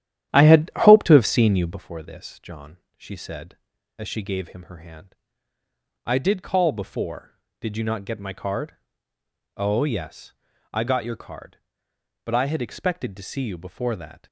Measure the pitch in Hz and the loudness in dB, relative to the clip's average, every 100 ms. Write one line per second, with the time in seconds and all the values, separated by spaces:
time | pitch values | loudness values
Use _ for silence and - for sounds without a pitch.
0 | _ _ _ 139 151 160 160 - - 214 | _ _ _ 6 8 8 4 4 8 8
1 | - 147 - - 110 95 87 90 - 82 | 10 6 6 2 4 4 0 -6 -12 -12
2 | 76 82 - - - 80 73 82 _ _ | -12 -16 -18 -20 -16 -16 -16 -20 _ _
3 | - 98 - 78 78 - _ _ _ - | -14 -12 -10 -12 -12 -20 _ _ _ -14
4 | 113 113 98 95 90 95 92 85 82 80 | -8 -8 -4 -6 -6 -14 -16 -16 -16 -18
5 | 95 _ _ _ _ _ _ _ _ _ | -20 _ _ _ _ _ _ _ _ _
6 | - 131 135 196 - 190 175 107 95 127 | -4 -2 0 -2 -2 0 0 -2 -8 -6
7 | 90 76 - _ _ _ 113 104 110 110 | -8 -8 -16 _ _ _ -8 -4 -4 -4
8 | 101 110 98 95 98 104 156 _ _ _ | -6 -8 -8 -8 -6 -4 -6 _ _ _
9 | _ _ _ _ _ - 104 107 151 101 | _ _ _ _ _ -6 -2 0 -2 -4
10 | 78 - - _ _ _ _ 107 123 127 | -8 -16 -20 _ _ _ _ -6 -2 -2
11 | 110 117 - 80 - _ _ _ _ _ | -4 -10 -12 -14 -16 _ _ _ _ _
12 | _ _ - 117 139 151 123 - 185 170 | _ _ -4 -2 -2 -4 -6 -4 -6 -4
13 | 120 95 - - 123 87 90 - 123 104 | -8 -10 -10 -8 -6 -8 -12 -6 -6 -6
14 | 78 76 _ | -10 -18 _